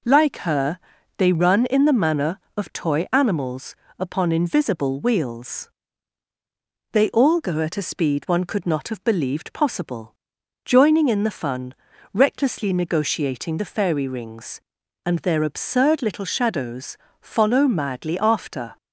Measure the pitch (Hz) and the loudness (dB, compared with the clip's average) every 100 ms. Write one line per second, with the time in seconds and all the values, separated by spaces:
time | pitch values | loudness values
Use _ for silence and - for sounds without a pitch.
0 | 233 277 311 - 180 143 135 180 _ _ | 4 4 4 -2 -2 0 0 -4 _ _
1 | _ - 185 165 175 202 247 269 294 247 | _ 0 2 4 4 4 2 4 4 4
2 | 160 151 147 185 _ - 196 - 170 147 | 2 2 -2 -4 _ -8 -8 -6 -2 -2
3 | 170 269 254 165 127 127 - - _ - | 0 2 2 0 -4 -8 -12 -20 _ -8
4 | 190 - 175 165 170 294 294 185 135 135 | -6 0 0 2 2 0 0 -2 -2 -2
5 | 220 220 127 117 123 - - _ _ _ | 0 0 -2 -8 -10 -12 -14 _ _ _
6 | _ _ _ _ _ _ _ _ _ 214 | _ _ _ _ _ _ _ _ _ 0
7 | 214 - 285 339 - 156 165 - 180 - | 2 4 4 4 0 -2 -2 -4 -8 -2
8 | 156 143 - 143 180 208 175 156 - 214 | 0 0 0 -2 0 -4 -2 -2 -4 -4
9 | - 196 131 147 - - 302 - 165 117 | -2 0 -2 -4 -8 -2 -2 -2 -8 -10
10 | 107 _ _ _ _ _ - 247 294 311 | -12 _ _ _ _ _ 2 6 6 4
11 | 294 208 208 - 156 127 127 - _ - | 2 0 -2 -4 -4 -4 -8 -14 _ -20
12 | - 190 277 - 269 - 202 180 175 160 | -8 0 0 2 -4 -2 -2 0 0 0
13 | 151 - 139 123 - 160 202 - 190 147 | -2 -2 -4 -4 -4 -4 -4 -2 -2 0
14 | 135 127 113 113 - - _ _ _ _ | -2 -6 -8 -12 -16 -18 _ _ _ _
15 | 180 170 190 156 151 - - 247 277 311 | -4 -2 0 0 0 -4 -4 0 2 2
16 | 220 - 190 - 240 180 120 120 - - | -2 -4 -8 -2 -2 -2 -6 -8 -12 -18
17 | _ _ - - 214 254 285 180 139 127 | _ _ -6 0 2 4 2 0 -2 -6
18 | 156 170 214 - - 143 117 - _ | -6 0 0 0 -4 -10 -10 -12 _